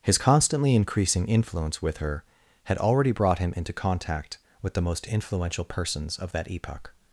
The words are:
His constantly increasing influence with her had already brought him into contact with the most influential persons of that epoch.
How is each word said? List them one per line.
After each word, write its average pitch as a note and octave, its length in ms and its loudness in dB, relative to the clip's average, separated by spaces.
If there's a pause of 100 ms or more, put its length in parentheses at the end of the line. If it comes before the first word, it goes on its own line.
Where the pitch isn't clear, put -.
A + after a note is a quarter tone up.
His G2+ 140 2
constantly C#3 600 4
increasing G2 500 2
influence F2+ 560 0
with D#2 140 -2
her D2 260 -4 (420)
had G#2 120 0
already B2+ 340 2
brought F#2+ 280 2
him F2 180 0
into F2 160 -6
contact E2+ 640 -4 (220)
with F#2+ 140 -4
the F2+ 60 2
most E2+ 260 -2
influential F2+ 580 -2
persons D#2+ 520 -6
of F#2 140 -8
that E2 180 -4
epoch. D#2 440 -10 (200)